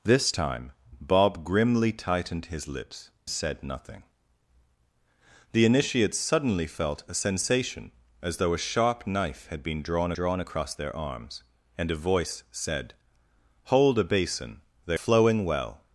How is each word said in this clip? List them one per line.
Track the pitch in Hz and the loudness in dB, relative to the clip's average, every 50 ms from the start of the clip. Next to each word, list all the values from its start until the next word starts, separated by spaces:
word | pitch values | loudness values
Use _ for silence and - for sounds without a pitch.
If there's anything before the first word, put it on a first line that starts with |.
| _ | _
This | 101 123 139 - - | 4 4 4 4 -2
time | - - 80 69 62 60 64 67 - _ _ - - - | -2 -2 -2 -2 -4 -6 -8 -14 -18 _ _ -20 -20 -18
Bob | 73 - 92 95 98 101 92 85 78 | 0 4 6 6 6 6 4 -2 -6
grimly | 82 92 104 113 120 120 117 113 113 | 0 2 2 4 4 2 2 2 0
tightened | 110 - - 95 90 90 87 - 87 85 80 | -2 -4 -4 -2 -2 -2 -2 -4 -8 -8 -8
his | - 82 76 - 76 | -8 -10 -10 -8 -8
lips | 69 64 57 _ - - - - _ _ _ - | -10 -10 -10 _ -16 -20 -20 -20 _ _ _ -10
said | - - - 78 71 - - | -8 -4 -4 -4 -6 -6 -8
nothing. | 67 67 67 _ - - - - _ _ _ _ _ _ _ _ _ _ _ _ _ _ _ _ _ _ _ _ _ _ _ _ _ - - _ _ | -8 -8 -10 _ -16 -18 -18 -20 _ _ _ _ _ _ _ _ _ _ _ _ _ _ _ _ _ _ _ _ _ _ _ _ _ -20 -20 _ _
The | - 113 113 | 4 4 6
initiates | 113 120 135 143 - - 127 107 92 - - | 6 6 4 2 2 2 2 2 2 0 -4
suddenly | - - 160 160 147 127 101 87 80 | -2 0 0 0 2 0 0 0 -2
felt | 80 - - 80 76 73 - - - | -4 -4 -4 -2 -2 -2 -6 -10 -8
a | 87 | -8
sensation | - - 104 95 92 - - 127 127 123 - - - - - _ _ _ _ _ _ | -4 -2 -2 -2 -2 0 0 0 0 0 -4 -8 -12 -16 -18 _ _ _ _ _ _
as | - 90 82 | -8 -6 -2
though | - 98 87 | 0 0 0
a | 85 82 | 0 0
sharp | - - - 117 113 120 117 - - | -2 -2 0 2 2 2 0 -2 -6
knife | 104 95 98 95 78 - - - - | -4 -2 -2 -2 -2 -6 -10 -12 -12
had | 85 76 67 | -12 -8 -6
been | 80 78 78 | -6 -6 -6
drawn | 73 85 85 85 85 87 | -4 -2 -2 0 0 -2
drawn | 85 80 90 90 92 90 | -2 -2 -2 -2 -2 -2
across | 85 - - 80 73 - - | -4 -6 -6 -6 -6 -6 -6
their | - 73 69 - | -8 -8 -8 -6
arms, | 80 78 71 65 58 58 69 - - _ _ _ _ _ _ _ | -8 -8 -8 -10 -12 -14 -16 -16 -18 _ _ _ _ _ _ _
and | - 87 82 | -6 -4 -4
a | 82 | -4
voice | 76 78 92 95 90 80 - - - _ _ | -2 0 2 2 2 0 -2 -8 -12 _ _
said: | - - - - 80 69 64 - - _ _ _ _ _ _ _ _ _ _ _ _ _ _ | -12 -8 -6 -4 -4 -6 -6 -10 -18 _ _ _ _ _ _ _ _ _ _ _ _ _ _
"Hold | - 127 135 139 139 127 110 | 2 4 6 6 6 4 2
a | 95 | 2
basin. | 82 104 98 90 82 - - - 57 55 - _ _ _ _ _ | 2 2 2 2 0 -4 -8 -10 -12 -14 -18 _ _ _ _ _
They | 87 82 | -4 -4
flowing | 80 - - 113 113 113 113 110 110 98 | -2 2 4 6 6 6 6 4 2 0
well." | 85 78 69 62 55 55 - _ _ | 0 -2 -2 -2 -6 -12 -18 _ _